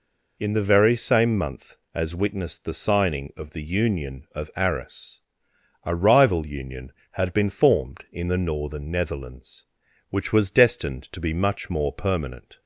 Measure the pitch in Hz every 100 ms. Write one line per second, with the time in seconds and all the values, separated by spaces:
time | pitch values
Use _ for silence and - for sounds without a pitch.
0 | _ _ _ _ 104 107 101 101 110 120
1 | - 113 117 107 73 65 - - _ -
2 | 82 87 101 101 85 - - 80 - 101
3 | 95 71 71 - 76 80 76 92 113 92
4 | 69 67 - 78 78 - 95 69 62 -
5 | - - _ _ _ _ _ _ 85 85
6 | 98 131 131 87 76 71 65 65 65 _
7 | _ - 92 104 101 - 147 90 65 -
8 | - 85 87 90 87 76 73 76 73 87
9 | 85 73 64 64 - - _ _ _ _
10 | _ 98 - 110 98 - 120 - 73 65
11 | - - 80 82 98 98 - 82 71 -
12 | 98 92 69 62 _ -